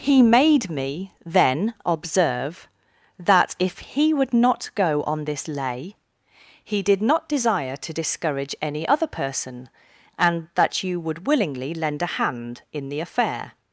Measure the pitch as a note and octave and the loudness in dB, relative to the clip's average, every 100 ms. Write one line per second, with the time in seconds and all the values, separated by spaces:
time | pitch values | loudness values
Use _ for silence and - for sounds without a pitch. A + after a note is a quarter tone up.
0 | - C4+ A#3 A#3 D#4 D4 F#3 D3 C3+ D3+ | 4 6 8 6 6 4 2 -4 -4 -6
1 | G3 _ E3+ F3 C#3 C3+ G#3+ - - D#3+ | -10 _ 0 4 4 2 -2 -2 -4 -2
2 | E3 F#3+ D#3 B2 C3+ F3+ - _ _ _ | 0 0 2 0 -6 -8 -20 _ _ _
3 | _ - F3+ F#3+ - - F3+ - - - | _ -6 4 4 4 0 -4 -4 -8 0
4 | D#4 D4+ C4 A#3 A#3+ - - - F3 D3 | 2 2 2 4 2 0 -6 -2 0 2
5 | - D#3 D3 D3 - C#3+ C3 B2 E3+ - | 0 -4 -4 -6 -6 -4 -4 -6 -10 -16
6 | _ _ _ _ - _ - G#3 F#3+ F#3+ | _ _ _ _ -20 _ -4 -2 2 2
7 | A3 D#4+ - D4 A#3 F#3+ C3 C#3 - D#3 | 2 0 0 -2 0 0 -4 -8 -6 -6
8 | D#3+ - E3 C#3 C#3 - D3+ D3+ D#3+ D4+ | -4 -4 -2 -2 -6 -6 -6 -4 -2 0
9 | D#4+ - C3+ C3+ C3 B2 B2+ _ _ _ | 0 -4 -4 -4 -8 -12 -16 _ _ _
10 | _ - F3 E3+ D#3+ - E3 - F#3 F3 | _ 0 0 0 -4 0 2 0 -4 -4
11 | D#3+ D#3 G3+ D4 F3 C3 C3+ E3+ D#3 D3 | -4 -4 0 0 0 -4 -6 -4 -4 -2
12 | E3+ - G3+ B2 A#2+ A#2+ _ D3+ C#3 C#3+ | -4 -2 -4 -4 -8 -10 _ -8 -6 -6
13 | E3+ - G#3 A#2+ - _ _ | -4 -2 -2 -4 -10 _ _